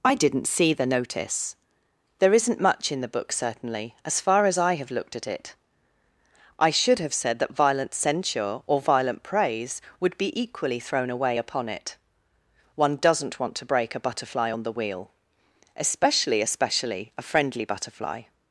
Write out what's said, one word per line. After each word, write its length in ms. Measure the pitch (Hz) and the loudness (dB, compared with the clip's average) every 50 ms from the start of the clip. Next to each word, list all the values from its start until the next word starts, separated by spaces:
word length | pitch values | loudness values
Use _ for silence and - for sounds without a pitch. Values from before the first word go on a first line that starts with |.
| - | 4
"I 120 | 254 277 | 2 4
didn't 320 | - 147 143 123 135 - | 4 4 2 2 0 -2
see 260 | - - - 175 160 156 | -2 2 2 4 4 4
the 140 | - 131 | 2 0
notice. 680 | 127 131 123 123 - - 92 - - - - - - - _ _ _ _ _ _ _ _ _ _ _ _ | 0 2 0 0 -2 -6 -6 -6 -4 -6 -6 -6 -8 -10 _ _ _ _ _ _ _ _ _ _ _ _
There 160 | _ 190 190 208 | _ 4 6 6
isn't 260 | 233 226 - 196 - | 4 4 2 0 2
much 320 | 185 185 - - - - | 2 2 2 2 -4 -4
in 100 | 147 131 | -4 -4
the 60 | 127 | -4
book, 240 | 113 - 120 - - | -4 -4 -6 -4 -4
certainly, 640 | - - 127 117 110 - - 120 113 107 107 117 _ _ _ | -4 -2 -2 -4 -4 -6 -8 -6 -6 -6 -8 -10 _ _ _
as 180 | - 135 - | -4 -4 0
far 240 | - 196 190 202 208 | 2 4 4 4 4
as 120 | 196 175 | 4 2
I 180 | 180 175 180 180 | 2 2 0 0
have 160 | 147 135 123 | -2 -4 -4
looked 240 | 131 117 - - - | -4 -6 -6 -6 -10
at 120 | 120 - | -10 -6
it. 280 | 107 95 - - - - _ _ _ _ _ _ _ _ _ _ _ _ _ _ _ _ _ - - _ | -6 -8 -8 -10 -16 -20 _ _ _ _ _ _ _ _ _ _ _ _ _ _ _ _ _ -20 -20 _
I 140 | - 156 160 | 2 2 4
should 280 | 151 - - 247 247 240 | 4 2 4 4 4 2
have 140 | 165 143 - | 2 -4 -4
said 260 | - - 123 117 117 | -2 -2 -2 0 0
that 140 | - - 131 | -2 -2 2
violent 400 | - 147 139 139 135 135 - - | 2 4 4 4 2 -2 -4 -4
censure 680 | - - 151 147 175 185 - - 120 104 101 107 123 - | 0 0 0 0 0 -2 -2 -2 -2 -2 -2 -4 -6 0
or 160 | - 147 139 | 0 0 2
violent 420 | 135 - 139 131 131 127 117 - - | 4 4 4 4 4 0 -4 -6 -8
praise 580 | - 185 208 202 135 110 110 117 131 - - - - - _ | -2 0 0 0 0 -2 -4 -6 -8 -10 -12 -12 -18 -8 _
would 180 | 180 180 - | -2 -2 0
be 220 | - 196 196 - 226 | 0 -4 -2 -2 -4
equally 400 | 247 226 - - 165 135 120 120 | -4 -4 -6 -4 -2 -2 -2 -4
thrown 300 | - - 151 131 127 123 | -4 -2 -2 -2 0 -2
away 300 | 123 123 135 127 120 | -2 0 0 0 0
upon 320 | 113 - - - 135 120 113 | 0 -4 -2 -4 -4 -4 -4
it. 280 | 104 - _ - - _ _ _ _ _ _ _ _ _ _ _ _ _ _ _ _ | -8 -8 _ -14 -16 _ _ _ _ _ _ _ _ _ _ _ _ _ _ _ _
One 220 | - 147 143 147 | 2 2 2 2
doesn't 420 | 139 - 170 165 - 147 113 - - | 4 4 4 4 4 -2 -6 -4 -4
want 160 | 127 117 - | -6 -6 -6
to 80 | - 127 | -10 -4
break 300 | - 139 123 117 113 - | 0 0 0 0 -2 -6
a 40 | 131 | -4
butterfly 520 | - 127 - - 123 - - 123 117 113 | -4 -4 -4 -4 -12 -6 -4 -2 -2 -2
on 140 | 113 117 110 | -2 -4 -4
the 80 | 117 | -4
wheel; 420 | 107 120 110 104 95 92 101 - _ _ _ _ _ _ _ _ _ _ _ _ _ | -4 -2 -4 -4 -4 -6 -10 -14 _ _ _ _ _ _ _ _ _ _ _ _ _
especially 680 | - 143 - - _ - 285 294 - - 147 117 107 107 | -4 -4 -4 0 _ 2 2 4 2 0 2 0 0 0
especially 680 | - - _ 135 113 - - - 120 104 92 107 - _ | -2 0 _ 0 0 0 -2 -2 -2 -6 -6 -8 -10 _
a 60 | - 120 | -14 -10
friendly 420 | - - 160 143 135 127 120 110 | 0 0 2 2 2 -2 -4 -4
butterfly." 600 | - 104 98 - - - - - - 90 117 117 _ _ _ _ _ | -4 -4 -6 -6 -12 -10 -8 -8 -6 -6 -8 -12 _ _ _ _ _